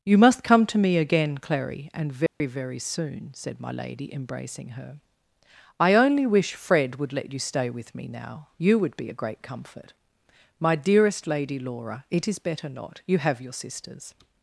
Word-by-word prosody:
"You 205 +1 +6
must 250 +3 +8
come 230 -1 +7
to 215 0 0
me 185 -3 +4
again, 155 -2 +1
Clary, 140 +1 -5
and 155 -3 -5
very, 150 +2 -2
very 130 -1 -8
soon," 160 +4 -6
said - - -10
my - - -9
lady, 60 - -10
embracing 125 - -10
her. 130 +3 -15 0.8
"I 175 +4 +6
only 270 +5 +6
wish 205 -6 +2
Fred 140 -8 +2
would 145 0 -6
let 135 -1 -6
you 135 - -7
stay 130 -1 -2
with 120 -1 -12
me - - -11
now. 145 +5 -13
You 210 +7 +4
would 175 -7 -3
be - - -8
a - - -12
great - - -7
comfort." - - -15 0.6
"My 165 0 +2
dearest 205 +4 +3
Lady 145 -2 -3
Laura, 120 -1 -10
it 175 +4 -1
is 200 - -3
better 160 -3 -6
not. 130 - -14
You 185 +1 +3
have 150 -6 -1
your 130 -1 -13
sisters." 130 - -11
150 Hz, 185 wpm, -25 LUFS, 130-185 Hz, 0.8 s, must